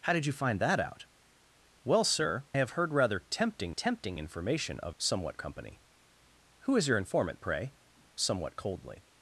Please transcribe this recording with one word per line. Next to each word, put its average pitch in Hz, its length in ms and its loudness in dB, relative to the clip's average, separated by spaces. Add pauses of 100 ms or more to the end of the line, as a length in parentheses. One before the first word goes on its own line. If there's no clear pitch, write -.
"How 175 120 2
did 160 120 2
you 151 60 2
find 123 280 0
that 147 200 2
out?" - 260 -4 (760)
"Well, 196 200 6
sir, 143 520 0
have 135 160 2
heard 170 220 0
rather 120 260 4 (100)
tempting 208 460 -2
tempting 107 440 -2
information 85 640 -4
of 82 180 -8
somewhat 90 420 -2
Company." - 460 -10 (800)
"Who 269 160 2
is 170 120 4
your 113 100 4
informant, 95 420 0
pray," 90 320 -2 (420)
somewhat - 420 -2
coldly. 64 460 -6 (180)